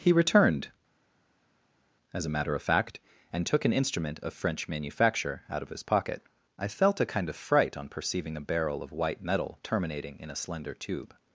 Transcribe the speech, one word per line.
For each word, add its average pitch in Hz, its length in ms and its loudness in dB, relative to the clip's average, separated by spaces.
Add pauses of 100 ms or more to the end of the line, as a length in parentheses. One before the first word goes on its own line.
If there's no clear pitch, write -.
He 175 100 6
returned, 165 600 4 (1400)
as 87 140 -4
a 76 80 -2
matter 73 220 0
of - 60 -6
fact, 85 360 0 (340)
and 90 140 -2
took - 180 0
an 120 80 4
instrument 80 460 -2
of - 160 -8
French 82 320 -4
manufacture 76 840 0
out 73 140 -4
of - 60 -12
his - 160 -12
pocket. - 420 0 (300)
I 101 100 -6
felt 196 340 2
a 123 40 4
kind 90 240 -2
of 76 80 -6
fright 131 400 2
on 71 120 -8
perceiving 80 460 -6
a 73 140 -8
barrel 78 320 0
of 71 100 -10
white 80 300 -2
metal 90 440 -2
terminating 76 560 -4
in 78 100 -10
a 71 60 -10
slender 76 360 -8
tube. 71 400 -8 (220)